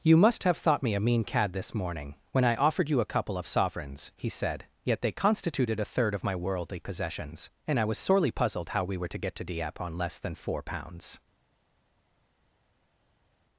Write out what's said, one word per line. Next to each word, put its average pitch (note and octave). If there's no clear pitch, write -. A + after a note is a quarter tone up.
'You D#3+
must G#3
have F3
thought D3+
me A2+
a G2+
mean A#2
cad G#2
this F#2
morning, E2
when C3
I A#2+
offered D3
you C#3
a G#2
couple G#2+
of F2
sovereigns,' E2
he A#2
said; D#2+
'yet A#2
they A2
constituted C3
a G#2
third A2
of F#2+
my G2
worldly F2+
possessions, E2
and C#3
I A2
was A2
sorely F#3+
puzzled G#2
how G2
we F#2+
were F2
to F#2+
get F#2+
to -
Dieppe E2
on E2+
less F2
than F2
four D#2
pounds. -